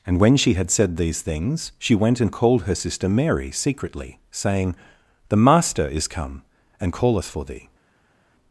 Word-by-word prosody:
And 90 Hz, -3 st, 0 dB
when 110 Hz, +6 st, +7 dB
she 135 Hz, -, +4 dB
had 95 Hz, -1 st, -3 dB
said 95 Hz, -5 st, +2 dB
these 85 Hz, -1 st, -2 dB
things, 110 Hz, -, -5 dB
she 120 Hz, -, +2 dB
went 115 Hz, +4 st, +2 dB
and 110 Hz, -7 st, +1 dB
called 120 Hz, +2 st, +2 dB
her 90 Hz, -2 st, -2 dB
sister 90 Hz, +1 st, -4 dB
Mary 100 Hz, -, 0 dB
secretly, -, -, -5 dB
saying: 95 Hz, -3 st, -3 dB, 0.5 s
The 105 Hz, -, 0 dB
Master 140 Hz, -, +5 dB
is 80 Hz, +3 st, -3 dB
come 70 Hz, -6 st, -10 dB, 0.4 s
and 85 Hz, -2 st, -4 dB
calleth 115 Hz, 0 st, 0 dB
for -, -, -9 dB
thee. -, -, -16 dB
95 Hz, 170 wpm, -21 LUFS, 85-120 Hz, 0.5 s, when